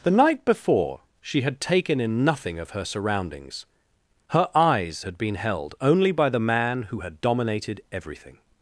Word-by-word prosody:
The 175 - +3
night 275 - +5
before 230 - +1 0.2
she 145 - -1
had 135 0 -3
taken 175 -6 +1
in 115 +3 0
nothing 135 - 0
of 85 0 -10
her 100 -2 -6
surroundings, 95 -9 -5 0.6
her 175 +3 +3
eyes 135 - +3
had 95 -2 -10
been 105 -2 -3
held 110 -3 -5
only 185 +8 +5
by 155 -6 +3
the 125 -1 0
man 115 +2 0
who 105 0 -9
had 85 -4 -12
dominated 110 -3 -2
everything. - - -12
120 Hz, 165 wpm, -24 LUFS, 100-155 Hz, 0.6 s, night